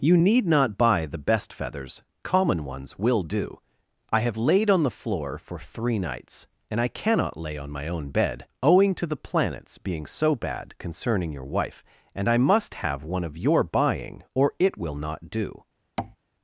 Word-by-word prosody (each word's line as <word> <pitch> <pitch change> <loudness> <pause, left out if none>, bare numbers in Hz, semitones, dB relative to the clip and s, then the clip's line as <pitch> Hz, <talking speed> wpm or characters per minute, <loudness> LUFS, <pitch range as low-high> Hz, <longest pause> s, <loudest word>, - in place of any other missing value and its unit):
You 175 +5 +7
need 195 +5 +5
not 135 -10 +4
buy 115 -9 +5
the 75 -1 -8
best - - +2
feathers, 65 -3 -7 0.2
common 185 - +2
ones 65 -1 -8
will 115 +1 +3
do. 80 - -4 0.5
I 110 - +4
have 115 0 0
laid 205 +2 +5
on 185 -4 +5
the 120 -7 0
floor 80 - -4
for - - -10
three 115 -1 -3
nights, 80 -10 -5 0.2
and 115 - -1
I 120 - +2
cannot 220 - 0
lay 75 -2 -6
on 70 0 -9
my 70 0 -6
own 80 -4 -4
bed 70 - 0 0.2
owing 185 +7 +7
to 175 - -3
the 155 -3 -4
planets - - -2
being 80 -6 -5
so 155 0 +3
bad 120 - -6
concerning 85 -1 -1
your 65 -2 -9
wife, 70 - -3 0.3
and 100 +3 0
I 120 - +5
must 195 - +4
have 70 +1 -3
one 90 +2 -3
of 80 -2 -7
your 85 - +4
buying - - -1
or 140 +2 +3
it 190 +1 +3
will 75 -4 -5
not 75 +2 -7
do. 110 -3 -5
105 Hz, 185 wpm, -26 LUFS, -, 0.5 s, You